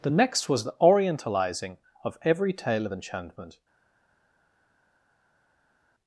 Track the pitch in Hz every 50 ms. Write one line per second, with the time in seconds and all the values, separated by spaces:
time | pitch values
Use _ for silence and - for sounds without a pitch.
0 | - 143 147 180 254 254 - - - - 143 120 107 - - _ 170 170 196 202
1 | 196 190 160 135 - 120 101 95 95 92 87 - 98 92 92 _ _ _ _ _
2 | - 117 - - - 160 165 170 101 - - - - - 113 110 107 101 98 92
3 | - - - 92 87 87 - - 92 82 - _ _ _ _ _ _ _ _ _
4 | _ _ _ _ _ _ _ _ _ _ _ _ _ _ _ _ _ _ _ _
5 | _ _ _ _ _ _ _ _ _ _ _ _ _ _ _ _ _ _ _ _
6 | _